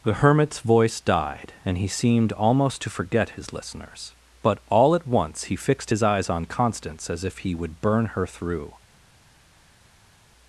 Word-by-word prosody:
The 110 0 -1
hermit's 150 +1 +5
voice 115 -1 +4
died, - - -2
and 95 -2 -2
he 100 +2 -2
seemed 115 +1 +2
almost 120 +6 +2
to - - -5
forget - - -2
his - - -12
listeners. - - -12 0.3
But - - +2
all 145 +5 +6
at 175 - -3
once 105 - -1
he - - -4
fixed 135 -2 -2
his 110 -3 0
eyes 105 -4 +2
on 85 -3 -2
Constance 95 -8 -3
as 85 +2 -6
if 95 - -6
he 95 - -4
would 85 0 -8
burn 110 +2 +2
her 95 -3 -3
through. 85 -1 -8
105 Hz, 165 wpm, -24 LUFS, 90-120 Hz, 0.3 s, all